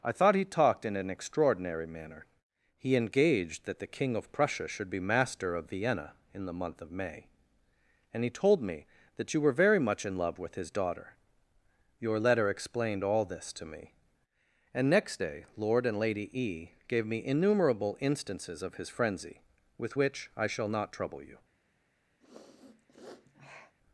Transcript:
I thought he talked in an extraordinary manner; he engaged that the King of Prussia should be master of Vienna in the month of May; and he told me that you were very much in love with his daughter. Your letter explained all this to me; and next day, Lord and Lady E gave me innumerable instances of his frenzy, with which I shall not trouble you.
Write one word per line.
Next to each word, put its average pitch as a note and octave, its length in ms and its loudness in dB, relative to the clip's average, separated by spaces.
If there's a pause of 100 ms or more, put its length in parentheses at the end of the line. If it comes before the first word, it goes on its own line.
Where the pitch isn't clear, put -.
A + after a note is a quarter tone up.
I A#2 80 0
thought G3 220 6
he G3 120 2
talked D3+ 380 4
in G#2+ 120 -2
an F#2+ 160 -2
extraordinary F#2 720 0
manner; D#2+ 400 -14 (500)
he C3 200 2
engaged A#2 720 2
that F#2 100 -6
the G2 80 -8
King B2+ 300 -2
of - 160 -4
Prussia - 360 0
should G2 220 -6
be F#2+ 100 -4
master G2 540 0
of E2+ 160 -4
Vienna G2 440 -2 (200)
in F#2+ 140 -6
the F2 120 -6
month F2 220 -6
of D#2+ 100 -12
May; F2+ 360 -8 (840)
and A#2 120 -4
he A#2+ 80 -2
told G3 320 4
me E2 240 -6 (300)
that - 180 -4
you D#3 60 2
were D3 100 6
very F#3+ 260 6
much A2 260 2
in F#2+ 140 -4
love E2+ 220 -2
with E2+ 160 -10
his E2+ 160 -6
daughter. - 460 -2 (840)
Your A2 200 0
letter A2+ 300 6
explained G#2 540 -2
all G#2 220 4
this E2+ 280 -10
to - 120 -12
me; D#2 280 -14 (800)
and C3 160 2
next - 300 2
day, D2 260 -6 (140)
Lord A2+ 280 2
and G#2+ 140 0
Lady G#2 320 -2
E F2 440 -6 (120)
gave A#2 180 0
me A2+ 160 -4
innumerable C#3 800 2
instances F#2+ 600 -4
of F#2 140 -8
his F2+ 120 -10
frenzy, - 540 -4 (360)
with A#2 200 -6
which C#3 420 -2
I A2 100 0
shall G#2 220 -2
not G#2+ 240 -4
trouble D#2 300 -6
you. - 160 -20 (2500)